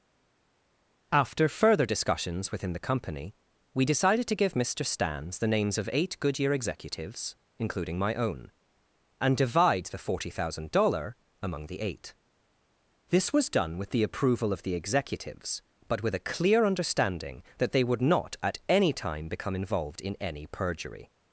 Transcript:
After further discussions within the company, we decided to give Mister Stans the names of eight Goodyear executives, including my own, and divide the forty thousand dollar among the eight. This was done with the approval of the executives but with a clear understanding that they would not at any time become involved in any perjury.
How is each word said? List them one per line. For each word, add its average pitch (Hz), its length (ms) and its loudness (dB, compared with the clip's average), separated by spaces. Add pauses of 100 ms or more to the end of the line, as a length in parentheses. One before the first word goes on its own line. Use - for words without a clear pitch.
(1120)
After 147 380 4
further 196 380 4
discussions 92 640 -2
within 92 220 -4
the - 140 -6
company, 85 480 -4 (380)
we 135 140 4
decided 190 400 2
to 214 80 0
give 190 200 2
Mister 123 300 0
Stans 80 540 -4
the 113 80 2
names 107 320 2
of 101 120 -2
eight - 280 -2
Goodyear 139 340 0
executives, 107 840 -6 (240)
including 92 380 -2
my 101 160 2
own, 82 380 -4 (680)
and 131 160 4
divide 127 520 4
the - 100 -10
forty 90 320 -4
thousand 82 420 -4
dollar 117 460 2 (240)
among 76 240 -4
the 90 160 -8
eight. - 320 -6 (960)
This - 240 2
was 294 160 4
done 85 300 0
with 101 100 -6
the 113 140 2
approval 113 500 2
of 90 100 -4
the 92 120 -2
executives - 880 -4 (240)
but 107 160 -2
with 110 100 0
a 92 140 -6
clear 208 400 2
understanding 95 760 0 (140)
that 123 160 0
they 131 100 4
would 120 200 2
not 156 400 2
at 95 160 -2 (100)
any 180 240 6
time 78 340 -4
become 95 280 -4
involved 92 480 -2
in 98 180 -4
any 76 240 -6
perjury. 80 640 -6 (240)